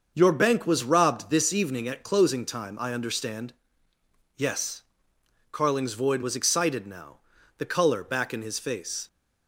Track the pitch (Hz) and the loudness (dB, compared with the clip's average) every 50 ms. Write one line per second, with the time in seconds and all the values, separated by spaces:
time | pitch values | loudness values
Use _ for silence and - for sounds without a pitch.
0 | _ _ _ 151 175 185 165 127 208 233 240 208 - 170 165 135 120 123 160 175 | _ _ _ 6 6 6 6 4 4 4 4 2 2 0 0 0 2 2 4 6
1 | 175 156 127 110 - - 151 160 151 - 185 202 202 139 131 123 117 123 131 - | 6 4 2 0 -4 0 0 2 2 2 0 0 0 0 -2 -4 -4 -6 -8 -10
2 | _ - 196 202 190 139 131 127 110 - - 120 107 98 101 107 120 123 120 120 | _ -2 4 4 4 4 4 -2 -6 -6 -8 -8 -8 -8 -8 -6 -6 -4 -4 -4
3 | 120 117 113 - - 117 107 110 117 123 _ _ _ _ _ _ _ _ _ _ | -4 -4 -4 -4 -4 -6 -6 -6 -10 -10 _ _ _ _ _ _ _ _ _ _
4 | _ _ _ _ _ _ _ - 139 131 - - - - - - _ _ _ _ | _ _ _ _ _ _ _ -2 -2 -2 -2 -4 -6 -6 -8 -12 _ _ _ _
5 | _ _ _ _ _ _ _ _ _ _ - - 151 147 139 135 131 123 104 107 | _ _ _ _ _ _ _ _ _ _ -4 0 0 0 2 0 -2 -4 -4 -2
6 | 131 139 135 135 123 127 117 127 - - - 170 175 165 135 113 95 101 95 90 | 0 0 0 0 -2 -4 -4 -2 -2 0 0 2 2 0 0 -2 -8 -10 -16 -16
7 | 78 71 71 _ _ _ _ _ _ _ _ _ 147 - - 180 180 156 123 98 | -16 -18 -20 _ _ _ _ _ _ _ _ _ -8 -4 0 2 4 2 2 0
8 | 90 - 131 127 123 - - 113 110 110 104 - - 143 123 95 82 - - - | -4 -4 -4 -4 -4 -4 -6 -10 -8 -8 -8 -8 -6 -6 -8 -6 -8 -8 -8 -10
9 | - - _ _ _ _ _ _ _ | -10 -12 _ _ _ _ _ _ _